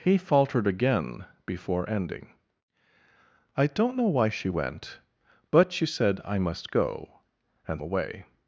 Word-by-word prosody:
He 190 Hz, +2 st, +6 dB
faltered 140 Hz, -, +3 dB
again 100 Hz, -, 0 dB, 0.2 s
before 90 Hz, 0 st, -3 dB
ending. 105 Hz, -5 st, -5 dB, 1.2 s
"I 140 Hz, +1 st, +4 dB
don't 225 Hz, -, 0 dB
know 245 Hz, -3 st, +2 dB
why 125 Hz, -, +3 dB
she 105 Hz, -3 st, -3 dB
went, 85 Hz, -5 st, -5 dB, 0.5 s
but 180 Hz, +4 st, +7 dB
she 180 Hz, -2 st, 0 dB
said, 105 Hz, -11 st, +1 dB
'I 100 Hz, 0 st, -3 dB
must 85 Hz, -3 st, -3 dB
go,' -, -, -2 dB, 0.5 s
and -, -, -5 dB
away." -, -, -4 dB
125 Hz, 135 wpm, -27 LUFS, -, 1.2 s, but